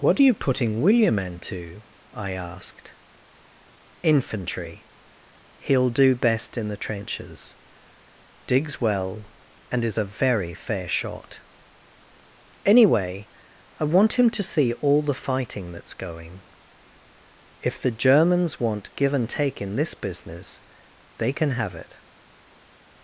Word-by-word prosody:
"What - - +4
are 280 - +7
you 265 -2 +7
putting 120 - -1
William 200 - +5
into?" 90 0 -8 0.3
I 100 -6 -5
asked 90 -2 -9 1.1
"Infantry. 100 - -1 0.7
He'll 130 -2 +2
do 130 +2 +5
best 120 -1 0
in 110 -2 -2
the 105 - -5
trenches, 100 -1 -7 0.9
digs 140 +3 0
well 100 -2 -2 0.4
and 125 -2 -1
is 115 -2 -2
a 110 - +1
very 100 -4 0
fair 95 -4 -5
shot. - - -4 1.2
Anyway 110 - +5 0.5
I - - -4
want 185 +8 +4
him 245 -1 +5
to 210 -2 -3
see 145 -9 +2
all 145 +2 +3
the 145 -3 -3
fighting 120 -9 -4
that's 85 - -8
going. 85 +2 -12 1.2
If - - -3
the 130 - +1
Germans 155 +8 +4
want 110 -4 -3
give 140 0 +1
and 120 -5 0
take 145 -1 -2
in 100 0 -5
this - - 0
business - - -7 0.6
they 115 +4 0
can 155 -1 0
have 115 -8 -3
it. 80 - -14
115 Hz, 125 wpm, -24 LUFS, 100-145 Hz, 1.2 s, are